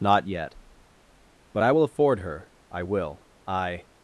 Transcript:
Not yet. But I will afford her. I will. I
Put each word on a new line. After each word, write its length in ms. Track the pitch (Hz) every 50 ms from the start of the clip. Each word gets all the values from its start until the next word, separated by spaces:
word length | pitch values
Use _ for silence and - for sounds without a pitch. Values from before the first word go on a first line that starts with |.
Not 260 | 101 101 101 101 87
yet. 280 | 98 95 85 78 - - - - - - - - _ _ _ _ _ _ _ _ _ _ _ _ _ -
But 100 | 107
I 120 | 107 123
will 100 | 143 160
afford 380 | 156 139 - - 147 143 127 101
her. 320 | 90 87 76 80 - - _ _ _ _
I 140 | - 90
will. 400 | 90 90 101 98 87 76 73 - _ _ _ _ _
I 380 | 95 95 92 92 90 90 85 - _ _ _